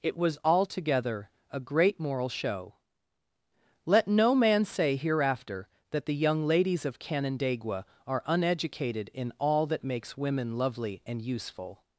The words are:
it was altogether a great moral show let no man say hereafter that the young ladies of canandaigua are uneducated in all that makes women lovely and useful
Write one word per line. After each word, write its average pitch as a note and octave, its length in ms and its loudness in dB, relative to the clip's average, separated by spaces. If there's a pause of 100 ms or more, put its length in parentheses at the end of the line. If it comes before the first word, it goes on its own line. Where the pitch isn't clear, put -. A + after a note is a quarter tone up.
it E3 140 -2
was E3 260 0
altogether D3 840 2 (220)
a C3+ 80 -6
great D#3 400 2
moral C3+ 300 -2
show G2 460 -6 (1080)
let G3+ 220 4
no A3 280 4
man A3 300 4
say D3+ 300 0
hereafter C3+ 720 -2 (240)
that D3+ 140 -4
the D3 100 -2
young D#3 300 2
ladies F3 400 2
of C3 160 -6
canandaigua B2+ 840 -2 (200)
are C3 200 -4
uneducated D#3+ 880 -2
in B2 240 -6
all D3+ 280 2
that D3+ 180 -4
makes B2+ 320 -6
women C3+ 420 -2
lovely A#2 480 -2
and A#2+ 160 -6
useful A2 640 -8 (160)